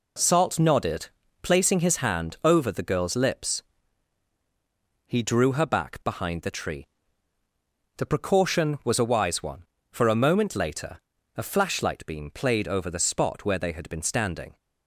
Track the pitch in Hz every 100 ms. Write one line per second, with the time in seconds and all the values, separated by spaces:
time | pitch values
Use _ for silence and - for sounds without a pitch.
0 | _ - - 175 185 - 160 135 85 76
1 | - _ _ _ - 180 - 185 175 -
2 | 127 85 82 - 156 170 120 92 90 92
3 | 90 123 127 - - - _ _ _ _
4 | _ _ _ _ _ _ _ _ _ _
5 | _ 123 110 117 131 131 160 101 78 -
6 | - - 90 85 98 - - 73 - _
7 | _ _ _ _ _ _ _ _ _ -
8 | 127 147 - 190 185 - 156 147 120 113
9 | 117 117 92 85 76 71 - _ _ -
10 | 117 110 139 190 208 101 80 - - -
11 | _ _ _ - - 196 190 - 98 73
12 | - 78 76 - 135 113 85 98 87 85
13 | - - 135 - 101 92 87 82 82 82
14 | - 123 104 80 73 _ _ _